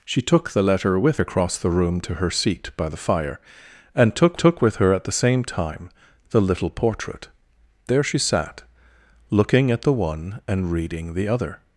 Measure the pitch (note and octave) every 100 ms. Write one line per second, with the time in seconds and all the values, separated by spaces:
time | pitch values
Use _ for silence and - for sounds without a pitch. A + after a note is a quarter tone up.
0 | - - - E3 - G#2+ G2 F#2+ G2+ F#2
1 | C#3 C#3+ F#2 - F2+ - F#2 F2 F2 F2
2 | - F2 F2 - - F2 - - D#2+ D2
3 | - F2+ D2 - - - - - _ -
4 | A#2 - E3+ - E3+ E3+ A#2 - F#2+ F#2+
5 | - - B2 B2+ A#2+ - E2 E2 F2+ _
6 | _ _ _ A#2 F#2+ F2+ E2+ - A#2 G#2+
7 | - - - _ _ _ _ _ - C3
8 | C#3+ C#3+ - F#2 D#2 - - _ _ _
9 | _ _ _ G#2 G#2 C3 C3 A#2+ D3+ B2+
10 | E2 D#2 E2+ A2 - F#2+ F2+ E2+ E2 E2
11 | E2 E2+ G2+ B2 D2+ - _